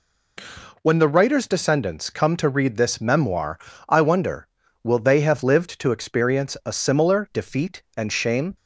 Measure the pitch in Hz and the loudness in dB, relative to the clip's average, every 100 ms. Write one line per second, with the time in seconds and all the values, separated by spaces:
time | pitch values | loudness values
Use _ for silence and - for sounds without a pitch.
0 | _ _ _ - - - - _ 156 160 | _ _ _ -20 -20 -20 -20 _ 2 4
1 | 156 156 226 285 - 180 - 151 98 80 | 4 4 4 2 0 -2 0 0 0 -8
2 | - - 156 170 151 135 135 107 120 - | -12 -2 0 2 0 0 -2 0 -2 0
3 | 110 147 120 87 76 78 - - - 156 | 0 0 0 -2 -4 -8 -16 -20 0 2
4 | 151 185 127 69 - _ _ _ 110 120 | 4 2 -2 -6 -12 _ _ _ -2 2
5 | 120 143 151 151 127 151 175 - 139 110 | 4 4 2 0 2 2 0 -4 -2 -2
6 | - 120 123 135 139 - - - - 139 | -4 -2 0 -2 -4 -10 -10 -4 0 2
7 | 170 196 208 110 - 131 180 - _ - | 2 0 -2 -6 -4 -6 -6 -10 _ -8
8 | 107 - 117 120 170 190 | -6 -4 -2 -2 -4 -10